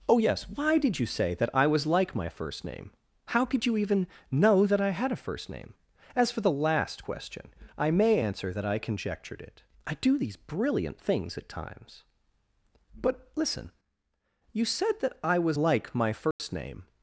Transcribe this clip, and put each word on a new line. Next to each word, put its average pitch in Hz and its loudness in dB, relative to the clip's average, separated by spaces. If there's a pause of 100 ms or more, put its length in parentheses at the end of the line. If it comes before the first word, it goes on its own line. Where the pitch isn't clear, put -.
Oh 247 6
yes, 220 2
why 311 2
did 254 2
you 117 2
say 90 0
that 117 -2
I 135 4
was 151 2
like 180 2
my 82 -2
first - -8
name? - -10 (360)
How 247 0
could 247 -2
you 226 2
even 202 2 (220)
know 190 6
that 196 2
I 196 0
had 208 -2
a - -6
first - -8
name?"" 62 -12 (420)
As 247 4
for 220 -4
the 165 2
last 151 0
question - -10 (240)
I 151 0
may 202 4
answer 101 -2
that 101 -4
I 104 0
conjectured - -6
it. - -18 (240)
I 151 -6
do 262 2
these 117 -4
brilliant 170 -4
things 127 -2
at - -12
times."" - -12 (920)
But, - -4
listen: - -4 (800)
you 220 -2
said 427 -2
that - -4
I 175 2
was 165 2
like 147 2
my 113 2
first - -4
name. 78 -8 (160)